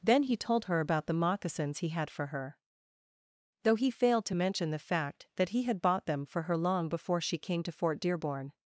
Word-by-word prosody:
Then 245 +5 +7
he 250 -4 +1
told 235 +1 +1
her 170 -3 +2
about 155 -1 +1
the 165 - -1
moccasins 170 -4 0
he 170 - -2
had 155 -2 -2
for 145 - -5
her, 140 -1 -7 1.1
though 220 -1 +6
he 260 +4 +2
failed 235 -2 +3
to 190 - -2
mention 180 -2 +1
the 155 - -2
fact 155 -2 -3
that 185 -1 +2
he 245 +4 +1
had 230 -8 -1
bought 185 +1 +3
them 145 -3 -1
for 170 +4 -4
her 170 +1 0
long 175 0 +1
before 175 +2 -1
she 170 - 0
came 170 +2 -3
to 170 - -6
Fort 160 -1 -1
Dearborn. 150 -6 -2
170 Hz, 220 wpm, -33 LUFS, 155-195 Hz, 1.1 s, Then